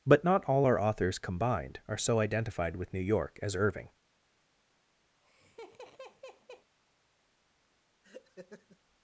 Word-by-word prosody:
But 145 +1 +7
not 190 +3 +3
all 135 0 +3
our 125 -2 +4
authors 105 -3 0
combined 95 - -4
are - - -6
so 115 -2 +2
identified 105 -6 -2
with 90 +2 -10
New 95 - -4
York 105 +4 -1
as 105 -2 -3
Irving. 100 +1 -2
105 Hz, 95 wpm, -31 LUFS, 95-125 Hz, -, But